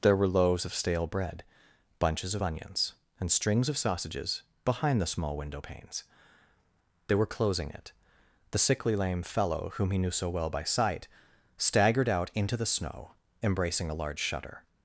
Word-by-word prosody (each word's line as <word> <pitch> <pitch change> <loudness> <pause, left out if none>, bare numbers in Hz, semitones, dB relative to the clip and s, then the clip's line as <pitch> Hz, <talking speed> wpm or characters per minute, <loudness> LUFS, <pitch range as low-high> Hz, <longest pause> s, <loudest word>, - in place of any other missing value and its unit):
There 100 - +8
were 100 0 +4
loaves 90 -1 +4
of - - -7
stale 85 -1 0
bread, 90 +1 -5 0.6
bunches 90 +3 +1
of 105 -1 -2
onions 80 -5 -1 0.3
and 90 -2 +2
strings 115 +8 +4
of 150 - -1
sausages 85 -3 -2 0.2
behind 125 -1 +2
the 85 - -1
small 75 -4 -2
window 75 0 -8
panes. 75 - -9 1.0
They - - +4
were 110 +2 +4
closing 100 -6 -1
it. - - -15 0.6
The - - -1
sickly 115 - +4
lame 95 -3 -1
fellow - - -2
whom 100 -2 0
he 95 - +1
knew 90 -1 +1
so 90 0 -1
well 85 -2 -2
by - - -4
sight - - +1 0.5
staggered 115 +5 +5
out 90 -3 0
into 105 +2 0
the 115 - -2
snow - - -2 0.3
embracing 95 -4 +1
a 75 - -4
large 75 -2 -5
shutter. - - -4
95 Hz, 170 wpm, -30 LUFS, 85-105 Hz, 1.0 s, There